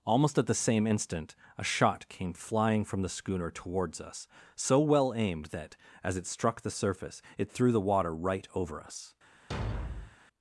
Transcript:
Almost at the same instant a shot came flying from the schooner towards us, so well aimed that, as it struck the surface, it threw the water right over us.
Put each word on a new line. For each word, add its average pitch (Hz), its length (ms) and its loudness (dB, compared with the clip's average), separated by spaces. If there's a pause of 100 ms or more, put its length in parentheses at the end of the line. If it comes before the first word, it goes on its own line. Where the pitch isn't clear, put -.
Almost 139 360 4
at 123 80 2
the 113 80 2
same 110 320 2
instant 90 480 -2 (240)
a - 40 -8
shot - 460 2
came 90 240 -6
flying 110 500 2
from 98 200 -2
the 87 120 -4
schooner 90 360 -4
towards 87 500 -4
us, - 260 -14 (280)
so - 240 4
well 147 340 4
aimed 90 340 -2
that, 78 300 -10 (260)
as 92 140 -2
it 90 100 -4
struck - 360 0
the 107 80 -4
surface, 92 500 -4 (160)
it - 160 -4
threw 123 220 4
the 104 100 2
water 92 320 2
right 92 380 -2
over 76 280 -4
us. - 320 -16 (1300)